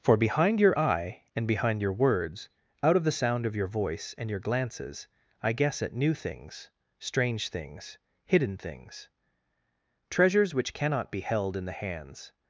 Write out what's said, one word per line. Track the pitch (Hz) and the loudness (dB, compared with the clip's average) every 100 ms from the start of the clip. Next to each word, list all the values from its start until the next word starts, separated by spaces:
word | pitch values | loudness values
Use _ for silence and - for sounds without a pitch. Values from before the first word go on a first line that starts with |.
For | - 110 | 6 6
behind | 113 - 180 220 | 4 4 2 6
your | 202 - | 4 6
eye | 151 85 87 - _ | 2 0 -2 -10 _
and | - 113 | -4 0
behind | 101 117 107 | 0 0 0
your | 101 | -2
words, | 98 135 98 85 95 - _ _ _ | 2 2 2 -2 -8 -18 _ _ _
out | 147 180 | 2 4
of | |
the | 160 | 2
sound | - 120 120 113 | 0 0 0 0
of | 104 | -2
your | 95 | -2
voice | 110 95 82 - - | 0 -2 -2 -8 -8
and | 110 | -6
your | 101 | -4
glances, | - 123 127 - 65 71 - _ _ _ | -2 -2 -2 -6 -10 -12 -18 _ _ _
I | 110 | -2
guess | 120 143 - | 2 0 0
at | 98 | -4
new | 117 147 | 0 0
things, | 156 87 64 71 - - _ _ _ | 0 -6 -10 -14 -18 -20 _ _ _
strange | - - 123 110 - | -4 -2 0 -2 -6
things, | 90 73 76 - - _ _ _ | -6 -8 -14 -16 -20 _ _ _
hidden | 180 117 95 | 2 2 -4
things. | 87 65 62 - - _ _ _ _ _ _ _ _ _ _ | -10 -12 -16 -20 -20 _ _ _ _ _ _ _ _ _ _
Treasures | - 180 202 202 | 2 4 4 2
which | 135 120 | 0 -2
cannot | - 147 139 - | -4 -2 -2 -2
be | 98 | -6
held | - 110 98 95 | -2 -2 0 -4
in | |
the | 92 | -6
hands. | 87 101 85 71 - - _ | -6 -6 -6 -10 -16 -20 _